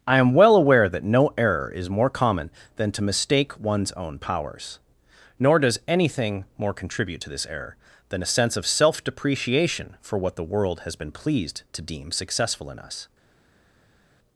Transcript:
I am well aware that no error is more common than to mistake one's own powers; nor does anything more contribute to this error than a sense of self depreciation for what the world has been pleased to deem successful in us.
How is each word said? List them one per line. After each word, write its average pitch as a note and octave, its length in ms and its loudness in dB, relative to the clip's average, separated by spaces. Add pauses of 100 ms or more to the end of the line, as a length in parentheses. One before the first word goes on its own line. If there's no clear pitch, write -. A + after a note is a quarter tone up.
I C3 100 4
am B2+ 160 6
well G#3 220 8
aware C3+ 340 6
that E2+ 140 -4
no B2 340 4
error E2+ 320 0
is F2+ 200 -8
more G#2+ 200 0
common F#2+ 400 0 (260)
than G#2+ 180 -2
to G#2 100 -4
mistake C#3 560 -2
one's G#2 320 -2
own D#2+ 260 -10
powers; - 640 -8 (580)
nor D3 220 4
does B2 280 2
anything C3 580 -2 (120)
more G#2 160 -4
contribute F2+ 480 -6
to - 100 -14
this C#2 180 -8
error - 280 -12 (320)
than F#2 140 -6
a - 140 -4
sense A#2 200 0
of G2 100 -4
self - 380 2
depreciation C3 960 -4
for - 180 -6
what F#2 200 -4
the E2+ 60 -6
world F#2 420 -2
has E2 100 -8
been D2+ 160 -10
pleased A#2+ 520 -4 (100)
to - 80 -12
deem D#2 300 -10
successful F#2 580 -4
in B1+ 100 -14
us. - 300 -16 (1300)